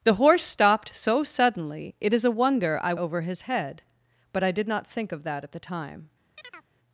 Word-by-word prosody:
The 225 -1 +5
horse 310 - +6
stopped 210 -7 +4
so 235 +7 +1
suddenly 245 - -1
it 210 - 0
is 240 0 +2
a 245 - +5
wonder 235 - +1
I 175 -1 -1
over 175 0 -4
his 180 +1 -6
head, 230 - -5 0.5
but 190 0 -1
I 185 - +2
did 215 +3 -3
not 210 -2 -3
think 215 -6 -7
of 155 -2 -10
that 145 -2 -6
at 145 - -23
the 170 - -11
time. 165 -3 -11
205 Hz, 200 wpm, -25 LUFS, 170-240 Hz, 0.5 s, horse